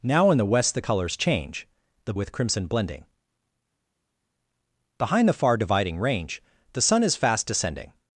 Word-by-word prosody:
Now 165 +10 +4
in 150 - +3
the 105 - +2
west 120 +3 +2
the - - -4
colours 90 -8 -2
change, - - -2 0.4
The 110 - -5
with 100 0 -6
crimson 110 -7 -2
blending; 110 -5 -5 1.9
Behind 225 +5 +2
the - - +2
far 125 -4 +3
Dividing 100 -6 -1
Range, 110 - -3 0.3
The - - -6
sun 225 +1 +5
is 190 -9 +2
fast 110 - +1
descending. - - -4
115 Hz, 155 wpm, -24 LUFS, 100-140 Hz, 1.9 s, sun